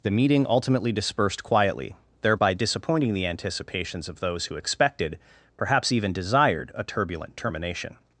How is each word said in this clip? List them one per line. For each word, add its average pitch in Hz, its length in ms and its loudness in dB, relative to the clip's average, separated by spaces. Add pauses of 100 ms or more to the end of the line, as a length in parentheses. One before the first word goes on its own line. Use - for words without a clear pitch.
The 104 80 2
meeting 139 380 4
ultimately 120 420 2
dispersed 101 520 -2
quietly, 98 520 2 (260)
thereby 104 320 4
disappointing 117 600 0
the 92 120 0
anticipations 87 840 -6
of 82 100 -14
those 87 260 -4
who - 100 -10
expected, - 640 -2 (380)
perhaps 123 340 0
even 104 200 0
desired, 92 640 0
a 113 100 -8
turbulent 85 540 -6
termination. 85 600 -8 (220)